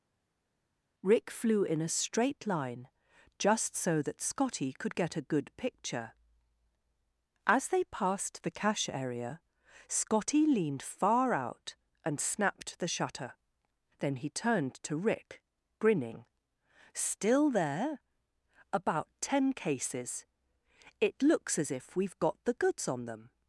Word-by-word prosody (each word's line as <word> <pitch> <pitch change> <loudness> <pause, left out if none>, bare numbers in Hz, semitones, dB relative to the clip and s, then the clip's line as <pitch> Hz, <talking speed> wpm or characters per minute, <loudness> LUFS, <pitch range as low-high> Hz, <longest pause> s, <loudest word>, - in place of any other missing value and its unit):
Rick 460 -2 +5
flew 220 -4 +2
in 160 -1 0
a 165 - -2
straight 240 - +1
line, 130 -9 -3 0.5
just 215 +3 +3
so 165 -5 +2
that 150 +1 -6
Scotty 230 - -1
could 220 - -6
get 175 -4 -1
a - - -1
good 145 +1 -2
picture. 120 - -6 1.3
As 255 - +5
they 370 -1 +2
passed 195 - -2
the 170 - -4
cache 210 +4 +1
area, 125 +3 -6 0.5
Scotty 300 - +3
leaned 165 - +2
far 235 +7 +3
out - - -4 0.3
and - - -2
snapped - - 0
the - - -2
shutter. - - -3 0.6
Then 140 -4 -1
he 150 +4 -6
turned 185 - 0
to 150 - -3
Rick, 225 - -2 0.4
grinning. 140 - +2 0.7
"Still 270 +9 +3
there. 215 - 0 0.7
About - - 0
ten 275 -1 +2
cases. 130 - -3 0.7
It 410 -10 +1
looks 280 - +4
as 155 -2 -1
if 130 +6 -8
we've 185 0 -1
got 160 -2 +1
the 240 - +1
goods 360 +3 +1
on 125 -1 -3
them." 115 +1 -13
190 Hz, 130 wpm, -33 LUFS, -, 1.3 s, Rick